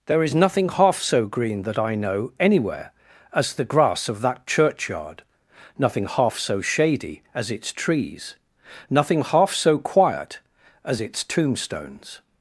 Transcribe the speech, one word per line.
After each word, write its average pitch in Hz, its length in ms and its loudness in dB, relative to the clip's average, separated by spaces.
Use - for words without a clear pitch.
There 160 160 2
is 147 120 -2
nothing 185 360 2
half 185 280 4
so 120 280 2
green 107 360 -2
that 107 160 -4
I 110 160 -2
know 104 460 -2
anywhere, 110 520 2
as - 220 -2
the - 100 -4
grass 127 440 2
of 104 140 -4
that 127 240 -2
churchyard; 85 760 -2
nothing 120 280 0
half 120 320 0
so 101 220 -4
shady 147 640 -2
as 113 160 -6
its - 220 -8
trees; - 640 -4
nothing 147 340 2
half 170 300 4
so 156 260 2
quiet 143 600 0
as 120 180 -4
its - 240 -6
tombstones. - 960 -4